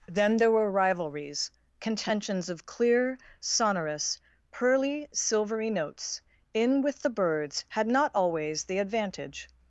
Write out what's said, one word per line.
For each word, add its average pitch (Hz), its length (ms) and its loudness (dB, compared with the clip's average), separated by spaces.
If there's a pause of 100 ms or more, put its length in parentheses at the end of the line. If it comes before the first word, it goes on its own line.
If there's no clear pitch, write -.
Then 208 300 4
there 226 120 6
were 220 220 4
rivalries, 160 800 0 (280)
contentions 208 720 -2
of 170 160 -8
clear, 247 540 0 (200)
sonorous, 170 800 -2 (320)
pearly, 269 640 0
silvery 220 560 -2
notes, - 520 -4 (340)
in 254 260 4
with 277 220 -2
the 294 80 2
birds 160 580 0
had 214 160 0
not 262 300 2
always 160 480 0
the 185 160 -2
advantage. 196 680 -4 (220)